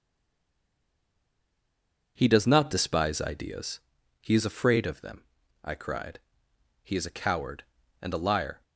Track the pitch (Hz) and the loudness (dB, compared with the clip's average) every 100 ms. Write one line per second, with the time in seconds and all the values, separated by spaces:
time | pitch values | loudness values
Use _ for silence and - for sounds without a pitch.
0 | _ _ _ _ _ _ _ _ _ _ | _ _ _ _ _ _ _ _ _ _
1 | _ _ _ _ _ _ _ _ _ _ | _ _ _ _ _ _ _ _ _ _
2 | _ - 123 110 117 151 143 92 - 82 | _ 0 6 6 6 4 4 -2 0 0
3 | 78 80 71 76 - - - - _ _ | 0 -2 -6 -6 -10 -10 -10 -14 _ _
4 | _ _ - 110 101 - 127 120 90 - | _ _ 2 2 2 0 2 2 0 -8
5 | 101 - _ _ _ _ - 76 - 65 | -14 -16 _ _ _ _ -10 -8 -6 -8
6 | - - _ _ _ _ _ _ - 95 | -8 -16 _ _ _ _ _ _ -6 -4
7 | 85 - 101 87 65 69 _ _ _ _ | -4 -4 -2 -2 -4 -12 _ _ _ _
8 | 95 85 90 101 78 - _ | -6 -2 0 0 -2 -12 _